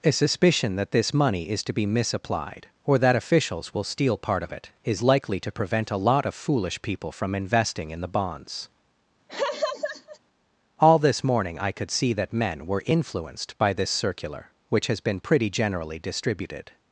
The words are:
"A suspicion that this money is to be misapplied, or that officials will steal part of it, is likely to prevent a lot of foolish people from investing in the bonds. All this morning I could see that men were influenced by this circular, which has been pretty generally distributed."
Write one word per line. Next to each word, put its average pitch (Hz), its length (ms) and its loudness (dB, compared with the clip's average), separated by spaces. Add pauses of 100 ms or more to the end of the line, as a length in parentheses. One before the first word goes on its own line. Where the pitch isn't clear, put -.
"A 156 80 6
suspicion 143 640 2
that 101 120 0
this - 240 2
money 110 340 2
is 104 140 -2
to - 120 -6
be 104 120 0
misapplied, 101 800 -4 (200)
or 139 120 4
that 127 180 6
officials 117 560 0
will 104 120 -2
steal 123 340 0
part 95 240 -2
of 90 100 -8
it, - 200 -14 (140)
is 107 180 0
likely 123 380 2
to 101 100 -6
prevent 110 400 -2
a 107 60 0
lot 117 280 2
of 101 100 -2
foolish 107 480 -2
people 90 280 -6
from 98 240 -4
investing 98 560 0
in 82 80 -8
the 90 80 -4
bonds. 87 600 -4 (2000)
All 160 200 8
this 147 240 2
morning 104 360 0
I 98 120 -2
could - 200 -8
see 127 200 0
that 98 220 -2
men 87 320 -2
were 95 200 -2
influenced 98 720 -4
by 104 140 4
this 92 180 -2
circular, - 640 -6 (160)
which - 200 0
has 107 120 -2
been 98 220 -2
pretty 113 280 2
generally 87 480 -2
distributed." 90 760 -6 (200)